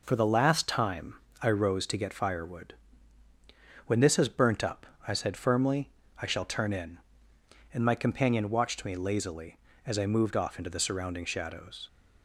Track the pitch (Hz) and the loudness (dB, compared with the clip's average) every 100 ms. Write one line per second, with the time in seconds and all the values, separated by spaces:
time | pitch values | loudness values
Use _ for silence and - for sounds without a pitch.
0 | - 117 107 113 143 160 - - 107 85 | 0 2 4 6 6 4 0 -2 -2 -4
1 | - - _ - 120 104 101 95 - 104 | -12 -16 _ -2 0 2 2 2 -2 -4
2 | 98 - 98 87 85 87 - - - - | -4 -2 -2 -2 -8 -12 -16 -20 -20 -20
3 | - - - _ - _ - - - 117 | -20 -20 -20 _ -20 _ -20 -20 0 4
4 | 143 - 131 - 120 104 90 - - - | 6 6 2 4 2 4 -4 -6 -16 -12
5 | - 101 104 98 131 123 135 139 135 _ | -4 -2 -2 -2 2 2 2 0 -4 _
6 | _ - 101 101 92 - 107 98 85 85 | _ -10 -4 -4 -2 -2 -2 -2 -6 -14
7 | _ - - - _ - - 123 117 117 | _ -20 -20 -20 _ -20 -10 -2 0 2
8 | 147 139 131 117 101 113 120 - 104 90 | 0 2 2 2 2 0 0 -4 -6 -4
9 | 92 104 92 80 82 - - - - 104 | 0 0 -2 -8 -12 -18 -20 -14 -4 0
10 | 101 110 110 104 87 - 87 85 - 92 | 2 2 2 2 -2 -4 -8 -4 -2 -2
11 | 90 87 85 95 82 - - - - _ | -4 -6 -6 -6 -6 -10 -14 -16 -18 _
12 | _ _ | _ _